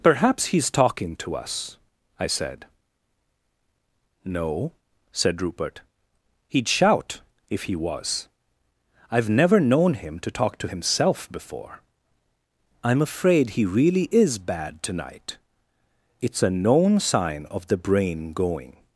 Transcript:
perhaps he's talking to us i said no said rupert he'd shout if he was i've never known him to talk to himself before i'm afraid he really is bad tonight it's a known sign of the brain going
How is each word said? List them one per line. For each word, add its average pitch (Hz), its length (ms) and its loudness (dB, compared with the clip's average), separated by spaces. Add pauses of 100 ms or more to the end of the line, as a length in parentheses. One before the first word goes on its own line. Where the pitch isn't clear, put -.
perhaps 165 420 4
he's 156 260 0
talking 107 460 0
to 82 180 -8
us - 420 -10 (420)
i 90 60 -2
said 65 400 -6 (1600)
no 87 480 -4 (380)
said 87 300 0
rupert 80 400 -6 (680)
he'd 127 200 -2
shout - 540 2 (300)
if 104 120 -4
he 98 120 -6
was 78 520 -6 (840)
i've 117 180 2
never 170 300 6
known 156 340 4
him 85 260 -8
to - 120 -8
talk - 300 -2
to - 120 -8
himself - 600 -2
before - 500 -14 (1000)
i'm 123 180 2
afraid 151 500 2
he 110 140 0
really 156 460 2
is 185 260 4
bad 82 460 -8
tonight - 560 -10 (800)
it's - 220 -2
a 98 80 2
known 143 480 4
sign 78 480 -2
of - 220 -10
the 95 100 2
brain 87 560 -2
going 80 420 -4 (180)